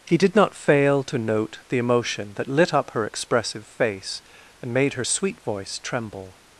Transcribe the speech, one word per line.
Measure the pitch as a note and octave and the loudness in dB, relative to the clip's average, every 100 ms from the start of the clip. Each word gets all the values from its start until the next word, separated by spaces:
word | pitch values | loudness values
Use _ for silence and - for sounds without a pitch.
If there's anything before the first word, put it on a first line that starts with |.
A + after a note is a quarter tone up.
| - | 2
He | E3 | 2
did | F#3+ | 4
not | G#3+ F#3 | 6 4
fail | - - C#3+ C#3+ C#3 | 2 4 4 6 2
to | C3 C3+ | 0 -4
note | A2 A2 A2 - - | 0 0 -2 -8 -4
the | C3 | -2
emotion | A#2+ A#2+ A2+ - G#2 | 2 2 0 -8 -10
that | G2+ A#2+ | -8 -2
lit | C#3 F3 | 2 2
up | D3 - | 2 -2
her | B2 | -4
expressive | G#2+ - - B2 - A2 G#2 | -4 -6 0 0 0 -12 -16
face, | - B2 F#2+ - - - - - - | -2 -2 -2 -10 -14 -16 -20 -20 -12
and | B2+ | -2
made | B2 C#3 | 0 0
her | C3 | 0
sweet | A#2 - G3 - | -4 -2 -2 -4
voice | - G#2 G2 - | -8 -8 -8 -12
tremble. | - C3 A2 G2 F#2+ - - | -6 -6 -6 -12 -14 -20 -20